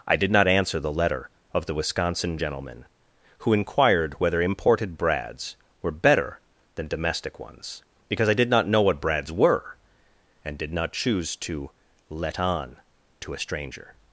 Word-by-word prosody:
I - - +5
did 100 0 0
not 100 -2 +6
answer 95 0 +3
the 75 - -4
letter 85 +2 -1 0.2
of - - -1
the - - -4
Wisconsin 85 -1 -2
gentleman, 70 -6 -7 0.5
who 115 - +1
inquired 80 -7 +3
whether 85 - +1
imported 95 0 +1
brads - - -2 0.3
were 85 - -3
better 75 +1 +3 0.3
than 80 - -7
domestic 85 +2 -4
ones, - - -13 0.2
because 110 -1 +1
I - - +7
did 120 +2 +2
not 115 -4 +4
know 110 +1 +4
what 85 -8 +2
brads 75 +1 -1
were, - - +2 0.7
and 75 -1 -8
did 75 +2 -7
not 85 -1 -3
choose 95 - -1
to 75 -5 -7 0.4
"let 80 +1 -6
on" 85 -9 -2 0.4
to - - -9
a - - -9
stranger. 70 -4 -8
85 Hz, 160 wpm, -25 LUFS, 75-100 Hz, 0.7 s, I